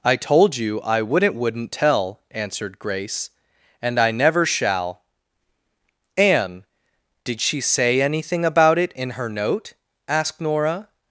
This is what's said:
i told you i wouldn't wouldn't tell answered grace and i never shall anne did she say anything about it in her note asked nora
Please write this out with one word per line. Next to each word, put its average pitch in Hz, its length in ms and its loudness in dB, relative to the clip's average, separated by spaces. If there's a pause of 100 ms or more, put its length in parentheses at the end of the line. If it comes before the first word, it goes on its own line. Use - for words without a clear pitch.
i 123 120 4
told 147 420 4
you 107 240 -4
i 113 220 0
wouldn't 170 320 0
wouldn't 117 360 -4
tell 110 500 0 (100)
answered 104 480 -8
grace 98 500 -6 (540)
and 120 160 0
i 113 100 4
never 156 380 2
shall 92 560 -2 (1120)
anne 107 480 2 (580)
did 117 160 -6
she - 220 -4
say 127 400 2
anything 156 420 -2
about 160 360 4
it 175 140 -2
in 127 180 -6
her 117 180 -6
note 110 460 -4 (320)
asked 156 340 -4
nora 156 480 -2 (200)